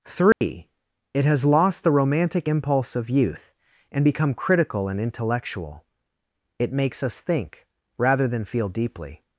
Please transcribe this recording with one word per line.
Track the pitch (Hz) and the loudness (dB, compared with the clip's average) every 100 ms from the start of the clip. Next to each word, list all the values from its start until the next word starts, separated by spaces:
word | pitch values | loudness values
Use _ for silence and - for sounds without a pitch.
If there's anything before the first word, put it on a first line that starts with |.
Three, | - - 185 - 90 69 - _ _ _ _ | -18 2 4 6 2 -4 -18 _ _ _ _
It | 139 | 0
has | 139 147 | 2 2
lost | 143 147 190 185 | 4 4 2 2
the | 165 | 2
romantic | 143 139 147 170 180 151 | 2 2 0 0 -2 -2
impulse | 151 143 139 123 | -2 0 -2 0
of | 123 113 | -6 0
youth, | 135 104 73 - _ _ _ _ | 2 2 -2 -18 _ _ _ _
and | 143 | 0
become | 147 139 151 | 0 2 -2
critical | 123 - 180 160 104 98 | -2 0 2 2 -2 -2
and | 95 | -2
intellectual; | 117 - 113 120 - 101 78 76 _ _ _ _ _ _ _ _ | -4 -4 -4 -4 -6 -10 -10 -14 _ _ _ _ _ _ _ _
it | 120 | -4
makes | 135 135 - | -2 -2 -2
us | 127 - | -6 -6
think, | - 160 82 - _ _ _ - | -4 -4 -4 -14 _ _ _ -2
rather | 123 135 131 | 0 2 0
than | 117 | -2
feel | 104 120 101 | -4 -4 -2
deeply. | 95 120 - 73 73 _ | -2 -4 -6 -14 -14 _